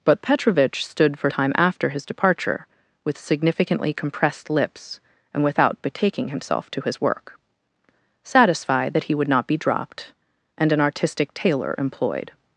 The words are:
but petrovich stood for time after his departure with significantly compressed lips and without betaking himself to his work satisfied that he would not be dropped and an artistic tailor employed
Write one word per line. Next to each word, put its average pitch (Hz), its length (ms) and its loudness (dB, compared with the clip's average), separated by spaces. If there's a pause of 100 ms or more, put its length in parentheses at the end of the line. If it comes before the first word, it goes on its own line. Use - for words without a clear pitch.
but - 180 4
petrovich 175 640 2
stood 147 340 2
for 143 100 0
time 139 280 0
after 175 340 0
his 139 160 -6
departure - 640 -2 (360)
with 151 140 -4
significantly 156 760 0
compressed - 560 -4
lips - 500 -2 (340)
and 147 100 0
without 143 380 2
betaking - 480 -2
himself - 420 -4
to 135 100 -6
his 123 200 -6
work - 380 -4 (840)
satisfied 147 720 2
that 156 120 -2
he 151 100 -2
would 147 120 0
not 131 200 2
be 151 100 0
dropped - 560 -4 (440)
and 156 140 2
an 151 80 2
artistic - 540 -2
tailor 135 440 -2
employed 131 540 -4 (260)